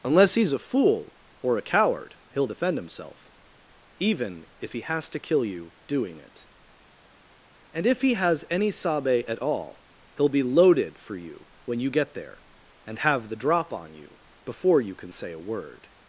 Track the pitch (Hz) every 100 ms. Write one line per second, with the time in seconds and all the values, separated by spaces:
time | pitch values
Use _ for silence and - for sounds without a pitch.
0 | 127 165 196 226 190 139 - 262 220 104
1 | 73 - - - 127 113 - 190 202 80
2 | - - _ 135 127 101 180 156 85 -
3 | 78 - - _ - _ _ - _ _
4 | 202 165 110 85 82 _ 117 113 - 160
5 | - - - 156 110 90 85 _ - 139
6 | 101 78 67 - - _ _ _ _ _
7 | _ _ _ _ _ _ _ 160 196 262
8 | 269 220 180 160 - 180 208 - 175 151
9 | 131 123 117 113 139 123 73 - _ _
10 | - - 143 139 123 139 185 156 87 -
11 | - 95 85 73 - - - 120 135 147
12 | 139 - 69 50 - _ _ _ - 110
13 | 151 139 107 110 127 170 160 107 80 78
14 | 73 - - _ - - 185 160 107 92
15 | 90 - 92 80 90 110 76 60 - -